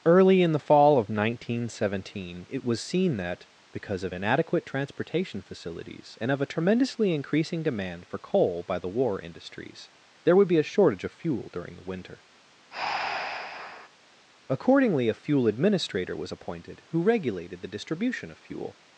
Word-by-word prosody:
Early 190 +2 +8
in 170 -2 +4
the 150 - +1
fall 145 +1 +7
of 110 - +1
nineteen 115 +2 -2
seventeen 95 -4 -6
it 135 -1 -7
was 115 -3 -2
seen 180 -6 0
that, 90 -2 -7 0.3
because 95 0 -7
of 90 - -6
inadequate 160 - 0
transportation 140 - -5
facilities - - -14
and - - -2
of 140 - +1
a 140 - -2
tremendously 210 +1 +1
increasing 155 +3 -2
demand 95 - -5
for - - -10
coal 85 0 0
by 90 - -4
the 90 - -8
war 120 -4 -1
industries, 85 -1 -15 0.4
there 170 +3 +6
would 200 -1 +7
be 170 -3 +4
a 150 0 0
shortage 115 - +4
of - - -6
fuel - - -5
during 85 - -11
the 90 +1 -20
winter. 95 -1 -12 2.3
Accordingly 155 - +3
a 110 - +2
Fuel 135 +2 0
Administrator 150 - 0
was - - -9
appointed 85 0 -13
who 165 +1 -1
regulated 90 - -1
the - - -12
distribution 165 - -5
of - - -20
fuel. - - -12
135 Hz, 160 wpm, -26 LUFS, -, 2.3 s, Early